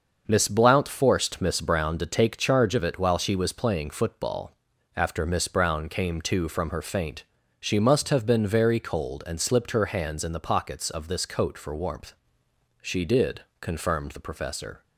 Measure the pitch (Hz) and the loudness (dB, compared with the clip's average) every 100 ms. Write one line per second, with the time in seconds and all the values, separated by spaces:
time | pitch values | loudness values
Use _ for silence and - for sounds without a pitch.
0 | _ _ - 107 - 104 120 139 - - | _ _ 0 2 4 6 6 6 2 2
1 | 131 90 - - 92 - 78 80 78 80 | 4 4 0 -2 -2 0 0 0 0 -2
2 | 82 - 113 - - 131 113 123 85 - | -2 2 2 2 0 4 4 2 -2 0
3 | 90 87 - 95 90 - 120 90 73 - | 0 0 0 0 -2 0 -2 0 -4 -4
4 | 110 _ 57 50 50 _ _ _ _ - | -4 _ -6 -6 -10 _ _ _ _ -2
5 | 85 - 82 90 - 95 87 78 80 - | -2 0 0 0 0 0 0 0 -4 -4
6 | 92 82 - 98 80 - 80 82 - 101 | -4 -4 -2 0 0 -2 -4 -4 -4 -4
7 | 78 65 _ _ _ _ - 104 113 147 | -4 -8 _ _ _ _ 0 4 6 4
8 | - 143 110 117 104 113 113 113 - 85 | 4 0 2 2 4 4 4 2 -2 -4
9 | 65 69 - 82 - 123 - 113 101 98 | -4 -8 -8 -4 2 2 2 0 0 -2
10 | 76 78 85 80 - 101 - 65 - 82 | -4 -4 -6 -6 0 -2 -2 -8 -6 -6
11 | 80 90 - - 95 - - 76 87 - | -6 -6 -4 -2 -2 -4 -10 -6 -6 -8
12 | - _ _ _ _ _ _ _ - 95 | -14 _ _ _ _ _ _ _ -6 -4
13 | 85 127 82 - - _ - 80 - 78 | 2 2 2 -2 -16 _ -8 -4 -2 -2
14 | 73 - - 80 69 - - - _ | -4 -10 -12 -8 -8 -8 -12 -14 _